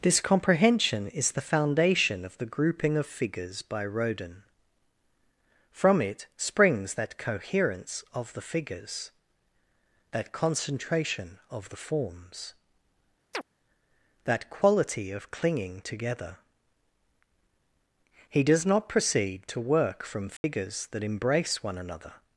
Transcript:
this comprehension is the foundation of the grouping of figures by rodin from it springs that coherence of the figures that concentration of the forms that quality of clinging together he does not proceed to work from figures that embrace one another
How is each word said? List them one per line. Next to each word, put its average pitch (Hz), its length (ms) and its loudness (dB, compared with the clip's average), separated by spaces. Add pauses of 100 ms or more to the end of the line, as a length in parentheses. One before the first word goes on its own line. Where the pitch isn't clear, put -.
this 180 180 4
comprehension 185 880 4
is - 240 -2
the - 140 -4
foundation 151 760 2
of 92 140 -12
the 120 80 -4
grouping 151 500 0
of 147 80 0
figures 98 560 -6
by 104 240 -6
rodin 101 560 -4 (1300)
from 190 320 4
it 101 240 -4 (100)
springs 135 600 2
that - 240 -6
coherence 113 840 -2 (120)
of 120 180 -6
the - 80 -10
figures - 720 -8 (1000)
that 110 200 -4
concentration 147 1040 -2 (120)
of 110 180 -8
the - 80 -14
forms 90 800 -6 (1700)
that 117 220 0
quality 170 600 2
of 101 220 -8
clinging 98 500 -2
together 107 560 -6 (1900)
he 143 140 4
does 160 200 6
not 196 240 4
proceed 98 600 0
to - 120 -6
work 123 440 2
from 98 260 -6
figures 101 640 -4
that 107 100 -4
embrace 117 640 0
one 92 160 -6
another 87 340 -10 (220)